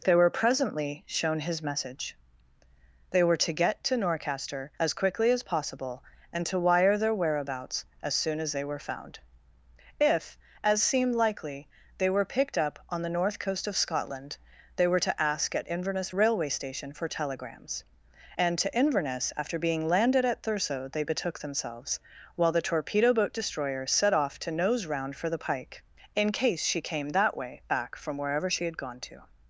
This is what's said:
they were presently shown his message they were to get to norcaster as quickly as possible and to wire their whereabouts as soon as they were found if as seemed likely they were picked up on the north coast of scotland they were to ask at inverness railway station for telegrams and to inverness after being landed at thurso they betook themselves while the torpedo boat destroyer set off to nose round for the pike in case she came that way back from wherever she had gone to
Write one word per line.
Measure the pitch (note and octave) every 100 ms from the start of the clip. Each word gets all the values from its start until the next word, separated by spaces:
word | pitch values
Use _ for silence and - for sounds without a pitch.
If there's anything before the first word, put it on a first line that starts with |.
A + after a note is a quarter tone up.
they | -
were | F3 F3
presently | F3 A3+ C4 B3+ D3+ D3 D3+
shown | - - D#3+ D#3
his | D3+ D#3+
message | D#3 C#3+ B2+ C3 - - - _ _ _ - - - - -
they | F#3
were | F3 E3
to | -
get | D#3 F3 -
to | - B3+
norcaster | F#3 D#3+ - C#3 - C3+ C3+ -
as | D#3+
quickly | - F#3+ F#3 A3+
as | B3
possible | - E3 - C#3+ C3 B2 - - -
and | E3+ F3
to | F#3
wire | F3 F3 F#3+ G#3
their | A3
whereabouts | G#3+ E3 D3+ C#3 C3 B2+ - - -
as | D3
soon | - D#3+ D#3
as | D#3
they | D3
were | C#3+ D3
found | - B2+ C#3+ - - - - - - - - -
if | D4 E3+ - - - -
as | G#3+ G#3+
seemed | - C4 B3+
likely | A#3 A3 G#3+ D3+ C#3 - - - -
they | F#3+
were | G3
picked | G3 A#3+ C#4 F3+
up | D3+ - -
on | E3+
the | E3+
north | E3+ F#3+ G#3
coast | - F#3+ -
of | -
scotland | - D#3 C#3 C3+ C#3 - - - -
they | - F3+
were | F3+
to | F#3+ -
ask | D3+ D3+ -
at | C#3+ -
inverness | E3+ F#3 F#3+ F#3
railway | F#3 A3 A3 D3
station | - C#3 C3 C#3+
for | - D#3+
telegrams | - D3 C3 B2 - - - - _ _ - - -
and | F3 F3
to | - A#3+
inverness | D4 A#3+ D3 B2+ - -
after | D3 E3
being | E3 D#3+ D#3+
landed | F3+ A#3+ C4 B3
at | A3+
thurso | - G#3 - C3+ C3+
they | D#3
betook | D3+ D#3 F3 -
themselves | C#3+ C#3 B2 A#2 - - - - - -
while | E3+
the | E3
torpedo | - E3 - G#3 A#3
boat | A3+ G#3
destroyer | - G#3+ - C#3 C3+ C3
set | - G3+
off | F3 C#3+ -
to | -
nose | D#3+ F#3 B3
round | F3 C#3+ C3+ D3
for | E3
the | D#3+
pike | - C3+ - - _ _ -
in | - G#3
case | G#3 B3 E3+
she | - F3
came | - D#3 C#3+
that | E3+ G#3
way | - B2+ C3 -
back | C3+ B2 -
from | - C#3+
wherever | C#3+ D3 F3+
she | - E3+
had | D#3+
gone | C3 B2
to | - - - _